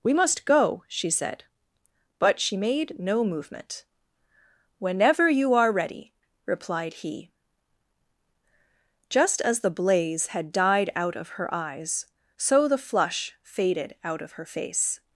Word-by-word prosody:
We 235 - +3
must 360 +2 +3
go," 290 +1 +4
she - - -3
said. - - -1 0.8
But - - +4
she 205 - 0
made 255 +10 -2
no 200 +6 0
movement. 160 -9 -7 0.9
"Whenever 210 - +4
you 270 -4 +3
are 235 -2 +6
ready," 185 -5 -5 0.3
replied 165 -3 -4
he. 170 +2 -10 1.8
Just 310 +8 +3
as 235 0 +1
the 195 -5 0
blaze 170 -2 +1
had 160 -3 -7
died 195 +1 +3
out 175 0 -2
of - - -12
her 175 - -5
eyes, 160 0 -4 0.3
so 280 +2 +4
the 275 -2 +1
flush 275 - -1
faded 185 -5 -3
out 160 -2 -5
of - - -13
her 160 - -12
face. - - -2
195 Hz, 135 wpm, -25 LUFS, 170-255 Hz, 1.8 s, are